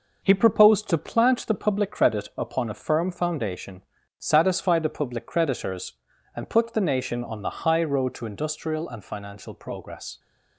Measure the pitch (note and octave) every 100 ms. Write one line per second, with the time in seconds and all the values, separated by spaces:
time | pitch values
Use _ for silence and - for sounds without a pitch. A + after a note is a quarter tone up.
0 | _ _ - F#3+ A3+ A3 G#3+ G#3 - D#3+
1 | - A3+ A#3+ B3 - G#3 - G3 G3+ -
2 | C3 G#2+ - - A#2+ - A#2 G#2 - D#3
3 | F#3 - F3 D#3+ G#2+ F2+ - F#2 _ _
4 | _ _ - D3+ F3 F3+ - E3+ D3+ -
5 | C3 A#2 - E3+ D#3 B2 G2+ F#2 - _
6 | _ _ _ - A#2 A3+ A#3 A3 F3+ C3
7 | - A#2+ A#2+ G#2+ G2 - E3 E3 D#3+ C#3
8 | C3 - A2+ G2+ D3+ - D#3+ D#3 E3 A2+
9 | - G#2 G2+ G2+ - G2+ - G2 F#2+ -
10 | - - _ _ _